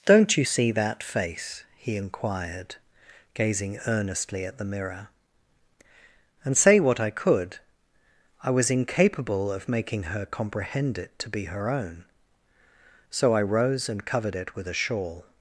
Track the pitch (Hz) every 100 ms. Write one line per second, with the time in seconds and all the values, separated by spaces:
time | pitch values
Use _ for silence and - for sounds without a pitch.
0 | - 214 208 - 127 - 117 110 107 -
1 | - - 87 82 - - - _ - 104
2 | 98 - 110 95 85 90 92 - _ _
3 | - - _ - 110 101 98 101 - 110
4 | 101 90 - 98 92 - 101 101 95 92
5 | 101 _ _ _ _ _ _ _ _ -
6 | - _ _ _ 139 135 196 208 139 120
7 | 110 - 196 117 90 - _ _ _ _
8 | _ _ _ _ 131 127 120 127 123 -
9 | 196 - 120 98 101 98 - 117 110 110
10 | 85 104 98 - 107 107 - 139 143 98
11 | 87 _ 117 107 87 98 107 139 92 85
12 | - _ _ _ _ _ _ _ - -
13 | _ - 131 110 101 110 127 135 - 104
14 | - 127 107 92 92 - 90 87 - 110
15 | 90 82 - _